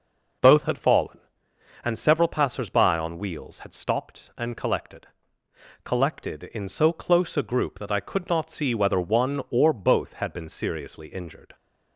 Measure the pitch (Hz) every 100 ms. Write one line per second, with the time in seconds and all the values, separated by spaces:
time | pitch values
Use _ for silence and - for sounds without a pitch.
0 | _ _ _ _ 127 147 - 147 - 104
1 | 76 - _ _ _ _ _ - 120 113
2 | - 156 170 - 139 - 110 120 101 82
3 | 82 85 98 78 - - - - - 120
4 | - - - - 120 120 120 95 - 78
5 | - _ _ _ _ _ - - - 123
6 | 143 - 95 76 87 110 98 - 156 -
7 | - 175 175 - 110 123 87 - 104 101
8 | - 190 170 165 - - 143 117 98 95
9 | 87 113 131 143 - 117 156 123 92 110
10 | 73 - 98 87 80 - 104 80 71 -
11 | 78 92 85 - - - _ _ _